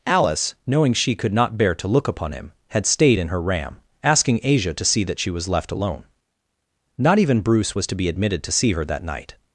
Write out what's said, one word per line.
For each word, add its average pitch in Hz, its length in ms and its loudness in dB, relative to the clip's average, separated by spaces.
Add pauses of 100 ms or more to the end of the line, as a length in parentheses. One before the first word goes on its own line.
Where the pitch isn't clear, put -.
Alice, 147 500 0 (100)
knowing 135 280 2
she 113 220 0
could 101 180 -2
not 113 240 0
bear 98 180 2
to - 120 -8
look 123 200 2
upon 82 240 -6
him, 76 220 -14 (160)
had 107 160 -2
stayed 127 340 4
in 85 100 -2
her 87 140 -2
ram, 82 360 -4 (260)
asking 139 400 2
Asia 104 300 2
to 90 120 -8
see 107 180 0
that 87 160 -4
she - 100 -4
was 87 180 -4
left 87 240 -2
alone. 92 320 -4 (920)
Not 170 220 4
even 135 220 4
Bruce 110 340 2
was 98 120 -2
to - 80 -6
be 92 140 0
admitted 92 340 -2
to - 80 -8
see 113 220 2
her 82 120 -2
that 71 180 -6
night. 73 320 -10 (180)